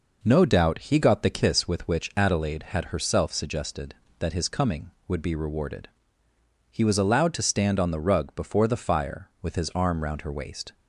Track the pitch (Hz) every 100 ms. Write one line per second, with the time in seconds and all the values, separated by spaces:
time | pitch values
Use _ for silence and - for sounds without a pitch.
0 | _ _ 101 147 - 101 82 - - 151
1 | 143 107 95 - 104 - - 87 - 82
2 | - - 98 85 78 78 - 90 80 85
3 | - 107 78 - 76 76 73 - 71 -
4 | _ _ 80 82 - - 135 76 87 _
5 | - 90 85 78 78 76 73 - - _
6 | _ _ _ _ _ _ _ - 110 101
7 | 98 120 170 - - - 101 98 90 80
8 | 82 90 69 - 78 101 113 120 - 80
9 | 69 - - _ 85 92 80 90 90 85
10 | 76 76 76 71 65 - - _